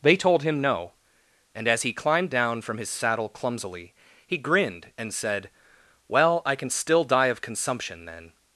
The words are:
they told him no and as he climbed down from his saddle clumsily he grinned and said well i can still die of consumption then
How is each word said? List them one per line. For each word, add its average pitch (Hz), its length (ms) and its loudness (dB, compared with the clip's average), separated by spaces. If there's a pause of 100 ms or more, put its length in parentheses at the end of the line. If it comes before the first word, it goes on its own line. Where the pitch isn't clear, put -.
they 165 160 6
told 175 260 4
him 151 180 0
no 101 320 -2 (600)
and 110 140 -4
as 117 140 4
he - 120 -2
climbed 165 360 0
down 120 320 0
from 110 160 -6
his 107 120 -8
saddle 113 400 -2
clumsily 98 640 -6 (320)
he 180 120 -4
grinned 135 600 -2
and 110 160 -8
said 101 360 -4 (580)
well 165 380 4
i 139 100 0
can 131 140 -8
still 165 340 2
die 131 240 4
of 120 140 -2
consumption 104 640 -6
then 82 280 -16 (220)